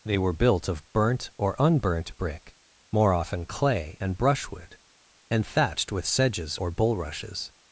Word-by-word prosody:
They 105 -2 0
were 95 -1 +1
built 100 0 +3
of 80 -5 -4
burnt 110 +4 +1
or 100 -1 0
unburnt 130 - +2
brick, - - -7 0.4
more 105 -3 +5
often 85 0 -2
clay 105 - -1
and 95 -1 -3
brushwood, 140 +5 -1 0.5
and 110 -2 +1
thatched - - +1
with - - -3
sedges 95 - +1
or 90 +2 -3
bulrushes. 90 -5 -2
100 Hz, 150 wpm, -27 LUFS, 85-115 Hz, 0.5 s, more